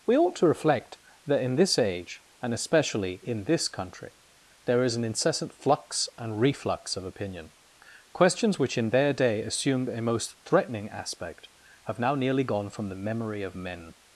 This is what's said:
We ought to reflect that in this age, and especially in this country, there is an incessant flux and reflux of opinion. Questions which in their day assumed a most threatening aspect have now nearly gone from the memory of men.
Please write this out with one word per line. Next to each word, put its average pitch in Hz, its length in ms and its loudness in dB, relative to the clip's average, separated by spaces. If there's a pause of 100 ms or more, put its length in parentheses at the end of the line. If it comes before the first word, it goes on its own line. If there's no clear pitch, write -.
We 240 120 6
ought 339 200 4
to - 100 6
reflect 147 500 2 (300)
that 131 140 2
in 127 140 0
this 185 220 4
age, 90 460 -2 (180)
and 120 120 -2
especially 110 720 0
in 113 200 -4
this 160 240 0
country, - 440 -10 (540)
there 123 180 4
is 120 120 2
an 117 100 -2
incessant 151 480 -2
flux - 640 0
and 110 220 -6
reflux 113 580 0
of 92 60 -10
opinion. 90 480 -10 (640)
Questions 185 440 4
which 131 200 0
in 113 120 0
their 139 240 4
day 117 280 2
assumed 127 480 0
a 117 120 -6
most 117 420 -2
threatening 113 460 0
aspect 95 600 -12 (360)
have 110 140 -6
now 127 160 2
nearly 135 280 0
gone 104 260 -2
from 101 200 -8
the 92 60 -8
memory 107 480 -4
of 90 120 -8
men. 87 380 -10 (220)